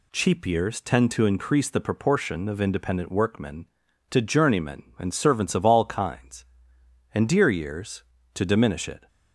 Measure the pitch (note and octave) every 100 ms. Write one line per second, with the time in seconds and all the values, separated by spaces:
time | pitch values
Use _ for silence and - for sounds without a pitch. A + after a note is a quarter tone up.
0 | _ - F#3+ E3+ - E2+ F#2+ - - B2
1 | A#2+ - G#2+ G2 - D3 - G2+ - F#2
2 | - C#3 - D#2+ G2+ G#2 G2+ F#2+ - F2+
3 | E2+ F#2 A2 - D2 D#2 E2+ _ _ _
4 | _ C3+ A2 D3 D#3 G2 D2 C2 - -
5 | F#2 - D3+ A#2+ G2 F#2+ G#2+ A#2 G#2+ -
6 | F#2+ B1 - - _ _ _ _ _ _
7 | _ G#2+ A2+ F3+ F3 F2+ D2 D2+ G#2+ -
8 | _ _ _ - F#2 G#2 A#2 E2 - -
9 | _ _ _